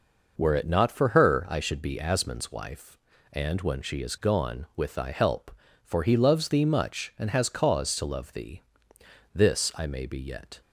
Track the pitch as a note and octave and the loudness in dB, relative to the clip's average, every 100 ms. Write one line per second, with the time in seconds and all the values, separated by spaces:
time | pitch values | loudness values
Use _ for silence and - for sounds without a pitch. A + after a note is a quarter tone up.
0 | _ _ _ - D#2+ D2 D2+ F2 A#2 - | _ _ _ 0 2 2 2 2 2 2
1 | C3 D#3 A#2 C2+ - D#2 - D#2 C#2+ A#1+ | 4 6 6 4 -2 -6 -4 -6 -6 -6
2 | D#2+ F#2 - A#1+ - A#1 G#1 C#2+ - - | -2 -2 -2 -8 -10 -10 -10 -14 -18 -20
3 | _ _ _ C#2+ D2 F#2 F2+ C2+ - C#2+ | _ _ _ -6 -4 -2 -2 -4 -6 -8
4 | B1 - G#2 G2+ B1 A#1+ C#2 - D2 - | -8 -2 0 2 0 -6 -10 -6 -4 -4
5 | C2 - G#2 A1+ - - _ _ _ E2+ | -8 0 0 0 -8 -20 _ _ _ -2
6 | E2+ A#2 B2+ D#3+ D#3 C#3+ D3+ D3 C#2+ - | 2 4 4 4 2 2 2 0 -2 -6
7 | - - A2 B2+ A#2+ - D3+ D2+ C#2+ - | -12 -6 -2 0 -2 2 2 2 -2 -4
8 | D2+ C2+ C2 B1 A1+ F2 _ _ _ _ | -4 -6 -6 -10 -10 -14 _ _ _ _
9 | - - _ E2+ G2+ B1+ - - D#2 B1+ | -20 -20 _ 4 4 4 -4 -4 -6 -6
10 | C2 C2+ C2 B1 - - _ | -6 -8 -8 -12 -14 -20 _